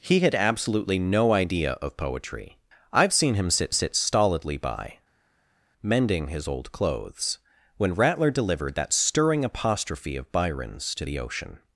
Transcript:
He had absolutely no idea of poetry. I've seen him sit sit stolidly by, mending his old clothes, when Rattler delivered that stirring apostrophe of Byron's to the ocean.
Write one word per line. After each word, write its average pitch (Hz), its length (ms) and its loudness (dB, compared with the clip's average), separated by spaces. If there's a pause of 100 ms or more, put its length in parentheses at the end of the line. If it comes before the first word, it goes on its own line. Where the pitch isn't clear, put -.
He 180 180 4
had 170 120 4
absolutely 107 640 0
no 101 340 4
idea 87 420 2
of 71 220 -6
poetry. 64 600 -8 (340)
I've 180 220 4
seen 139 220 2
him 92 160 0
sit - 240 0
sit - 240 -2
stolidly 85 600 2
by, 57 420 -8 (840)
mending 104 460 2
his 76 180 -6
old 65 240 -6
clothes, 62 680 -4 (400)
when 92 160 0
Rattler 147 380 2
delivered 82 420 0
that - 180 -2
stirring 151 540 2
apostrophe 85 680 -4
of 65 160 -10
Byron's 67 640 -2
to - 100 -6
the 71 160 -4
ocean. 58 400 -8 (160)